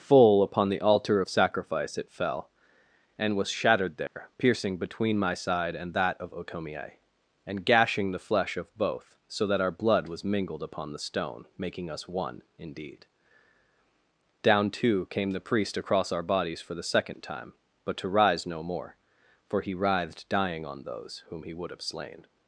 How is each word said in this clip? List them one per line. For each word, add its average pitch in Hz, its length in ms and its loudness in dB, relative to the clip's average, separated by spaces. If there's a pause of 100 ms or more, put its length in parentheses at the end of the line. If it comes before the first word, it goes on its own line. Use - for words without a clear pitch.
Full 113 400 10
upon 98 280 2
the 98 120 -2
altar 104 400 4
of 92 80 0
sacrifice 90 720 0
it - 120 -8
fell 78 400 -4 (680)
and 107 160 0
was 98 160 -2
shattered 95 460 2
there, - 400 -10
piercing 107 400 2
between 104 420 -2
my 92 140 0
side 87 420 -2
and 85 180 -8
that 92 280 2
of 87 120 -10
Otomie, 80 580 -10 (540)
and 95 200 -6
gashing 113 480 4
the 87 120 -8
flesh 98 300 0
of 85 220 -8
both 85 400 -4 (100)
so - 180 -4
that 98 140 0
our 92 140 0
blood 98 340 2
was 82 160 -10
mingled 90 400 -4
upon 78 300 -8
the 71 100 -10
stone, 69 440 -6 (100)
making 90 340 -8
us 73 160 -10
one 87 360 -6 (140)
indeed. 76 500 -14 (1300)
Down 104 300 4
too 101 400 0
came 98 220 -2
the 92 80 -4
priest - 360 -2
across 95 360 0
our 87 100 -2
bodies 85 380 -2
for - 140 -12
the 85 80 -8
second - 360 -2
time, 60 320 -10 (320)
but 92 140 -4
to - 100 -8
rise 95 400 2
no 82 160 -8
more, 85 320 -8 (540)
for 101 120 0
he 95 140 -6
writhed 90 540 -2
dying 90 360 -2
on 69 200 -12
those 62 440 -12
whom 80 140 -12
he 85 100 -12
would 85 180 -10
have - 100 -16
slain. - 480 -12 (200)